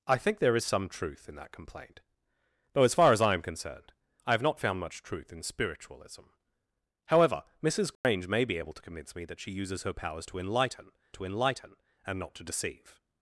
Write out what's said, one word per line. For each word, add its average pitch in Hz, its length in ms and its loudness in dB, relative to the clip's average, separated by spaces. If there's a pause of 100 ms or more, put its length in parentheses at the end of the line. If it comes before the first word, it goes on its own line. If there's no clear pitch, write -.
"I 131 100 4
think 208 220 -2
there 123 160 4
is 117 100 2
some 95 240 0
truth - 400 -8
in 76 60 -14
that - 160 -16
complaint, - 500 -16 (720)
though 139 100 6
as 120 120 6
far 165 160 10
as 107 100 6
I 104 140 6
am 87 80 -4
concerned - 500 -10 (320)
I 123 60 0
have 117 100 4
not 151 180 0
found 95 200 -2
much 85 240 -8
truth - 280 -10
in 82 120 -14
spiritualism. - 800 -8 (800)
However, 160 380 6 (180)
Missus 160 300 0
Grange 95 360 0
may 110 180 2
be 101 120 -2
able 78 160 -8
to - 80 -18
convince 80 340 -14
me 87 100 -8
that 85 140 -14
she - 120 -10
uses 95 320 -6
her 95 100 -4
powers 82 320 -8
to - 120 -10
enlighten 113 540 -2 (200)
to - 120 -10
enlighten, 107 520 -4 (280)
and 95 140 -6
not 87 160 -10
to - 80 -16
deceive. - 580 -8 (200)